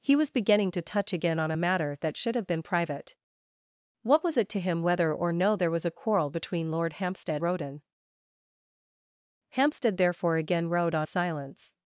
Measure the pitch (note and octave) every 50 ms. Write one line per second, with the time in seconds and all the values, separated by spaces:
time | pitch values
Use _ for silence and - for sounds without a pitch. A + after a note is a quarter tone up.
0 | _ - C#4 C#4+ D#4 - _ B3 G3 - G#3 G#3 G3+ F#3 - F3+ E3 - - G#3
1 | G3+ - - E3 - E3+ E3 D#3+ D#3+ D#3 D#3 D#3+ F3 F3 F#3 F3+ D#3 D3 C#3+ -
2 | - D#3 - - - A#3 A3+ B3 G3 - E3+ D#3+ D#3+ - F#3 E3+ E3+ - C#3+ D3
3 | - - - _ _ _ _ _ _ _ _ _ _ _ _ _ _ _ _ _
4 | _ A3 C#4 D#4+ - E4+ D4 B3+ G3+ - - G3+ F3 F#3 E3+ E3+ E3 F3 F3 E3+
5 | E3+ D#3+ D3+ - E3+ F3 E3+ E3+ F3+ G#3 G#3+ F3+ F#3 E3 E3 E3+ - E3 - -
6 | - A3 G#3+ F#3 D3+ C#3+ D3+ E3 - - F3+ E3+ E3 D#3+ D#3 E3 E3 E3 D3+ -
7 | G3+ F3+ F#3+ - - - D#3 D3 E3 E3+ F3+ F3 D3 C#3 C#3 D3+ _ _ _ _
8 | _ _ _ _ _ _ _ _ _ _ _ _ _ _ _ _ _ _ _ _
9 | _ _ _ _ _ _ _ _ _ _ - B3+ C4+ D4+ - - - A3+ F#3+ F3
10 | F3+ F3 F3 - - E3+ D#3+ D#3+ D#3+ D#3 F3+ E3+ E3+ E3 E3+ F3 E3+ E3+ D#3+ D#3
11 | D#3 - - F#3 F3 F3 D#3+ D3 C#3 C3+ - - - - _ _ _ _